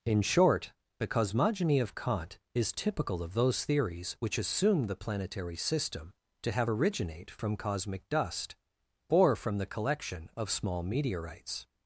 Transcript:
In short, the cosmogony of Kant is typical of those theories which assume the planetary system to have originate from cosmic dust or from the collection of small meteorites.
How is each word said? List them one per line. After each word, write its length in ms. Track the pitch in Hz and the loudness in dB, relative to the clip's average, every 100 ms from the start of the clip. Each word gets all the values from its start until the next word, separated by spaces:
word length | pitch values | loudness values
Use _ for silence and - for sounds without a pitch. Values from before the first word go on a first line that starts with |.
In 200 | - 107 | 4 2
short, 500 | 101 - 180 98 - _ _ _ | 4 6 6 6 -2 _ _ _
the 80 | |
cosmogony 720 | 110 123 104 107 180 196 170 139 | -2 0 2 2 2 2 2 2
of 140 | 120 | 2
Kant 460 | - - 101 87 - _ | -2 -2 -2 -2 -14 _
is 160 | 120 110 | -2 -2
typical 500 | - 214 196 - 87 | -2 -2 -2 -2 -2
of 140 | 85 | -2
those 300 | 101 127 - | 2 2 2
theories 520 | - 147 107 85 90 - | 0 0 0 -4 -10 -4
which 180 | 113 - | -2 -2
assume 460 | 101 - 208 185 | -2 2 4 4
the 100 | 107 | 2
planetary 640 | 98 - 101 92 - 87 82 | -4 -4 -4 -4 -4 -6 -6
system 560 | - 156 - - 80 _ _ _ | -2 -2 -2 -6 -12 _ _ _
to 120 | 120 | -2
have 180 | 110 117 | 0 0
originate 600 | 110 143 - 90 80 - | 2 0 0 -4 -6 -16
from 260 | - 107 107 | -6 -4 -2
cosmic 500 | 107 101 104 95 _ | -2 -4 -4 -8 _
dust 460 | 156 98 - - - _ _ _ _ _ | -2 -2 -6 -10 -14 _ _ _ _ _
or 260 | 170 175 | 6 6
from 220 | 110 113 101 | 4 0 -2
the 80 | |
collection 640 | 95 - 110 147 - 80 82 - | -2 -2 -2 -2 -6 -10 -10 -6
of 140 | 107 | -4
small 320 | - 95 90 | -2 -2 -2
meteorites. 840 | 87 120 143 90 82 82 - - - _ | 0 0 0 -4 -6 -12 -12 -12 -12 _